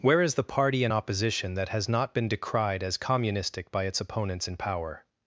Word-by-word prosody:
Where 155 +7 +7
is 165 -5 +3
the - - +1
party 135 -2 +2
in 115 -3 +2
opposition 100 -2 0
that 95 0 -2
has 110 -2 -1
not 115 0 +1
been 115 -2 0
decried 105 -2 0
as 95 -1 0
Communistic 100 -7 -1
by 95 -2 -1
its 95 0 0
opponents 95 -5 -3
in 90 - -8
power? 85 -5 -5
105 Hz, 205 wpm, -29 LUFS, 95-115 Hz, -, Where